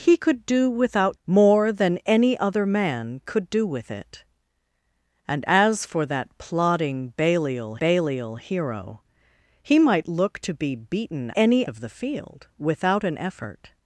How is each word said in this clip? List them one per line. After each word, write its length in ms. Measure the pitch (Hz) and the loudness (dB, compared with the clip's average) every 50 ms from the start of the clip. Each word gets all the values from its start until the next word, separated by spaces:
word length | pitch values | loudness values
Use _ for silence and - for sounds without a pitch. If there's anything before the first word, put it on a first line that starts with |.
He 160 | - 339 349 | 6 4 4
could 300 | - - 320 294 233 - | 4 4 0 0 0 -2
do 240 | - 254 254 254 254 | 0 2 2 2 2
without 480 | 240 233 254 240 - 208 190 196 - _ _ | 2 0 -2 0 2 2 2 2 0 _ _
more 480 | - 180 202 208 202 208 214 208 220 | 2 6 6 8 8 6 6 2 0
than 240 | 214 196 202 180 175 - _ | 0 2 2 2 2 0 _
any 320 | - 220 220 240 254 254 | 2 4 4 4 4 2
other 300 | - - 202 185 214 202 | 0 -2 -2 0 0 0
man 560 | 196 196 208 202 170 131 117 113 113 120 131 _ | 0 0 0 0 -2 -2 -4 -6 -8 -10 -12 _
could 240 | - - 220 185 _ | -4 -4 -4 -4 _
do 160 | - 220 220 | -2 -2 -2
with 260 | 190 143 120 113 - | -2 -4 -6 -6 -8
it; 320 | 110 101 101 _ - - _ _ _ _ _ _ _ _ _ _ _ _ _ _ _ _ _ _ _ _ _ | -12 -12 -12 _ -20 -20 _ _ _ _ _ _ _ _ _ _ _ _ _ _ _ _ _ _ _ _ _
and 160 | - 143 147 - | -6 -6 -6 -2
as 400 | - 175 190 202 220 220 196 - | 2 4 4 4 4 0 -2 -6
for 180 | - - 160 151 | -4 -4 -4 -2
that 240 | 139 147 131 120 _ _ | -2 -4 -6 -6 _ _
plodding 800 | _ - - 175 165 170 170 175 165 165 143 135 131 131 123 117 | _ -12 -6 -2 0 2 2 0 0 -2 -4 -4 -6 -8 -8 -4
Balliol 600 | - 156 165 175 175 156 139 127 120 113 107 110 117 | -2 0 2 2 0 0 -2 -4 -6 -8 -10 -6 -2
Balliol 580 | 160 165 175 180 165 147 135 127 120 113 117 | 0 2 2 2 0 -2 -4 -4 -6 -8 -10
hero, 640 | 120 - - 190 180 160 127 113 104 92 101 104 - _ _ _ _ _ _ _ _ _ _ _ _ | -12 -8 -6 -4 -4 -4 -4 -6 -8 -10 -12 -16 -18 _ _ _ _ _ _ _ _ _ _ _ _
he 160 | _ - 285 311 | _ 0 2 4
might 300 | 320 269 202 165 - - | 4 4 2 2 0 -2
look 300 | 170 165 190 202 _ - | -2 -2 -2 -2 _ -8
to 160 | - - 165 | -8 -8 -6
be 200 | - 156 143 131 | -4 -4 -6 -6
beaten 560 | 113 113 _ 170 208 226 - 160 139 123 117 - | -8 -8 _ -6 -6 -4 -6 -8 -8 -8 -4 0
any 320 | - 220 233 240 254 247 - | 2 4 4 4 2 0 -2
of 100 | 120 107 | -6 -10
the 80 | 120 | -12
field 600 | 113 - - 247 269 294 156 - - - 135 - _ _ | -12 -10 -8 -8 -6 -6 -8 -10 -12 -20 -20 -20 _ _
without 480 | _ 147 156 156 - - 185 190 208 208 | _ -2 -2 -2 0 0 0 0 0 -2
an 120 | 180 156 | -4 -4
effort. 540 | - 151 185 - - - 104 82 _ - - _ _ _ | -4 -8 -8 -8 -10 -14 -14 -14 _ -20 -20 _ _ _